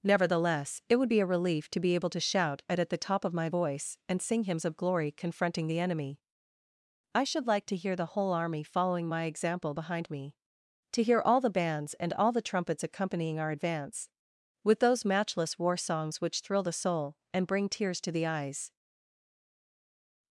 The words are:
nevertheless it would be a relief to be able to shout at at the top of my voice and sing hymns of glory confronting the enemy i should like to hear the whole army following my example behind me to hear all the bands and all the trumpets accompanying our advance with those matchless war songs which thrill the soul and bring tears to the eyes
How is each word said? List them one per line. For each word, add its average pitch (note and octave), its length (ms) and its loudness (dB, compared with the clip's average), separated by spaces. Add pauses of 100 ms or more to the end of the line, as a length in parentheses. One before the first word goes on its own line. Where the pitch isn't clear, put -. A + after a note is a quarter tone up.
nevertheless F3 840 2
it A#3 60 6
would B3 140 2
be A3 120 4
a F#3+ 60 4
relief F3 460 0
to F#3 80 0
be F3 140 4
able F3 160 0
to F3 100 -4
shout D#3 500 0
at F3+ 100 0
at E3+ 100 0
the E3+ 80 -2
top G3 280 -2
of E3+ 80 -2
my E3 160 -2
voice D#3 500 -2 (100)
and F#3 140 -2
sing A3+ 220 0
hymns F3+ 220 -2
of D#3+ 100 -2
glory F3 340 0
confronting E3+ 580 -2
the E3 120 0
enemy D#3 420 -4 (920)
i B3 100 2
should C#4 240 -2
like G#3 200 2
to G3+ 80 -2
hear F#3 200 -2
the E3+ 180 -4
whole G3 180 0
army E3 300 -2
following F3+ 460 0
my E3 160 -2
example E3+ 500 -4
behind E3 400 -6
me C#3+ 240 -10 (560)
to A#3 120 0
hear A3+ 180 6
all B3 180 4
the A#3+ 120 2
bands D#3+ 440 0
and - 200 -4
all A3 180 4
the A#3 80 2
trumpets E3+ 420 -2
accompanying E3 560 -2
our D#3 120 -2
advance D#3 580 -4 (560)
with G#3+ 140 6
those B3 260 4
matchless F#3+ 540 0
war F3 180 2
songs D#3 460 -2
which E3+ 180 -2
thrill G3 220 0
the F3 100 -2
soul D#3+ 420 -2 (180)
and F#3 140 0
bring G3 220 0
tears F#3+ 320 -2
to F3 100 -6
the E3 140 0
eyes D3 460 -6 (1600)